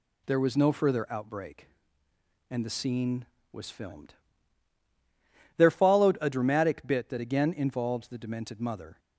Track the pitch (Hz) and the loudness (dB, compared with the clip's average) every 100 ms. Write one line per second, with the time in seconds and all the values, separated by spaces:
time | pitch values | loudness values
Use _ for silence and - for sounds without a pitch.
0 | _ _ - 135 131 127 147 147 147 123 | _ _ -4 0 0 4 2 4 0 0
1 | 107 113 107 104 87 - - _ _ _ | -4 -8 -8 -10 -10 -16 -20 _ _ _
2 | _ _ _ _ _ 123 113 - 131 123 | _ _ _ _ _ -6 -4 -4 -4 -2
3 | 123 123 120 _ _ 113 - - 98 76 | -2 -4 -8 _ _ -16 -14 -12 -12 -12
4 | 71 _ _ _ _ _ _ _ _ _ | -20 _ _ _ _ _ _ _ _ _
5 | _ _ _ _ _ - 165 - 190 202 | _ _ _ _ _ 6 6 6 4 6
6 | 202 - 147 131 127 147 165 - 127 131 | 4 4 -2 0 2 2 2 -2 -4 -4
7 | - 123 120 139 151 175 139 131 120 123 | -4 -8 -4 0 0 0 -4 -2 -4 -4
8 | - 120 110 113 113 104 117 101 80 - | -8 -12 -8 -8 -8 -6 -6 -6 -12 -20
9 | _ | _